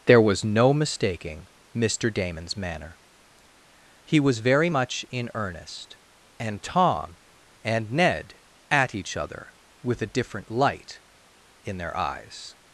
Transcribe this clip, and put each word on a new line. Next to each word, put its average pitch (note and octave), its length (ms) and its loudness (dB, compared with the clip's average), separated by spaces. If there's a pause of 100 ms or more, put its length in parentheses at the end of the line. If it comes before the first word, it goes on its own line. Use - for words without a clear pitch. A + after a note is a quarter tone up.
There A#2+ 160 10
was G#2 220 2
no A2+ 300 4
mistaking F2+ 720 -4 (280)
Mister A#2 340 0
Damon's F2 480 -6
manner. E2 400 -10 (1040)
He D#3 160 2
was C#3 200 2
very C#3 300 4
much C3+ 440 -2
in A#2+ 240 -6
earnest, F#2 640 -10 (420)
and G#2+ 240 -6
Tom G#2 540 0 (480)
and A2 260 -2
Ned B2 440 0 (360)
at C3+ 240 2
each F#2 220 -6
other - 340 -8 (320)
with B2 180 -2
a G#2+ 60 -4
different A2 420 -6
light A#2+ 520 -2 (640)
in G2 140 -6
their D#2+ 200 -6
eyes. - 580 -8 (180)